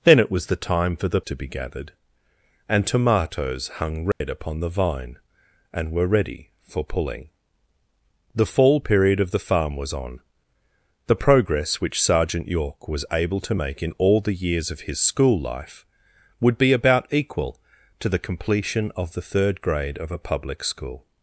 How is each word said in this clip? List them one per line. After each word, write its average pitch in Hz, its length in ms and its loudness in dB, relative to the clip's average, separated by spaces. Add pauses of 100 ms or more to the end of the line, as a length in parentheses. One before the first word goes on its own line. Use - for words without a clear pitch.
Then 156 160 10
it 107 120 2
was 92 160 0
the 95 80 0
time 87 420 0
for 98 100 -2
the 92 160 0
to - 120 -8
be 65 120 -8
gathered, 65 460 -10 (760)
and 101 180 2
tomatoes 82 880 0
hung 80 300 -4
red - 240 -2
upon 78 300 -6
the 85 100 -2
vine 73 480 -2 (540)
and 80 200 -4
were 87 160 0
ready 95 420 -2 (120)
for - 220 -6
pulling. 65 460 -6 (1040)
The 113 100 2
fall 139 360 4
period 98 400 4
of 92 100 -2
the - 140 -4
farm 78 320 0
was 69 160 -6
on. 62 260 -10 (880)
The 113 80 4
progress 90 640 2
which - 220 -2
Sergeant 82 460 2
York 78 400 -4
was 71 240 -6
able 85 300 -2
to - 140 -4
make 69 300 -4
in 82 160 -4
all 101 220 4
the 104 120 -2
years 85 380 -2
of - 100 -10
his 71 180 -8
school 127 400 4
life 64 460 -10 (560)
would 120 160 4
be 131 160 4
about 127 400 2
equal 143 460 -4 (400)
to 110 100 -4
the 90 100 0
completion 104 800 -2
of 87 160 -4
the - 80 -6
third 98 400 0
grade 73 380 -2
of 80 120 -8
a 85 80 -8
public 69 440 -6
school. 65 420 -10 (180)